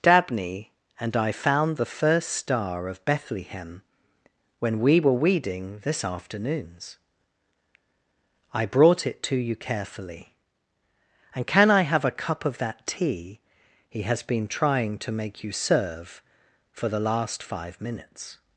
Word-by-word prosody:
"Dabney 115 - +4 0.3
and 115 0 -4
I 110 -2 +2
found 150 +7 +1
the 120 - 0
first 160 +6 +1
Star 95 -9 -2
of 95 0 -10
Bethlehem 95 - -4 0.8
when 110 -2 -1
we 145 +9 +6
were 140 -4 +5
weeding 105 - 0
this 150 +2 -2
afternoons. 100 - -6 1.6
I 110 - 0
brought 155 - +6
it - - -5
to 135 - 0
you 120 -3 -1
carefully, 95 -7 -8 1.0
and 125 - -5
can 205 +2 +8
I 200 -2 +8
have 155 -4 +2
a 130 - +2
cup 160 -1 -5
of 135 -5 -1
that 110 0 -5
tea 110 - -4 0.5
he 110 -3 -7
has 120 -1 -1
been 115 -4 -2
trying 125 -9 0
to - - -6
make 110 -1 -6
you 105 - -6
serve 85 -3 -1 0.5
for 115 - -3
the 105 -1 -2
last 110 +1 -2
five 85 +3 -9
minutes?" 115 -1 -10
115 Hz, 140 wpm, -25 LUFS, 100-145 Hz, 1.6 s, can